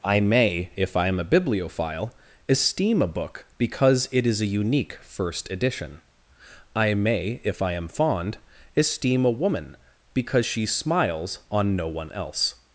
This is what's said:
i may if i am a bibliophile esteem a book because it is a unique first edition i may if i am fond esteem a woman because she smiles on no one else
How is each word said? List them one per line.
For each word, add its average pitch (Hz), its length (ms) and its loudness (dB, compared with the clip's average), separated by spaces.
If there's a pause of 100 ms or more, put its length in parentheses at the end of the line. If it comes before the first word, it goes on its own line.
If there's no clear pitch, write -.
i 101 160 2
may 101 580 2
if 95 180 -2
i 90 120 2
am 92 120 0
a 85 60 -2
bibliophile 92 880 0 (340)
esteem 185 560 2
a 95 40 2
book 82 420 -8 (100)
because 127 540 4
it 123 140 2
is 107 140 2
a 110 60 2
unique 104 480 0
first - 560 -6
edition 90 520 -4 (760)
i 107 180 2
may 101 500 0
if 98 180 -2
i 92 100 0
am 85 160 -4
fond 110 500 -2 (380)
esteem 127 500 2
a 123 40 6
woman 113 460 -2 (380)
because 120 320 0
she 113 220 -2
smiles 101 720 -2 (100)
on 101 260 2
no 82 120 -2
one 80 240 -6
else - 440 -4 (200)